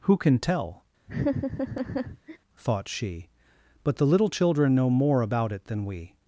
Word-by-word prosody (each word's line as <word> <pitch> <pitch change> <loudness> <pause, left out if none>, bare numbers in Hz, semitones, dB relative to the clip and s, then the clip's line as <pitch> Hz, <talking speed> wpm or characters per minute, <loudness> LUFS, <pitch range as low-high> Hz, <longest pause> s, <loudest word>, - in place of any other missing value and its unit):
"Who 195 0 +6
can 140 -8 +4
tell," 175 +8 -3 1.7
thought 110 -6 -3
she, 90 -6 -7 0.5
"but 145 - 0
the 145 - +3
little 190 +9 +5
children 150 -8 +3
know 130 -1 +3
more 130 0 +4
about 115 0 -1
it 100 -1 -9
than 105 -3 -5
we?" 95 0 -11
125 Hz, 145 wpm, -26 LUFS, 105-150 Hz, 1.7 s, Who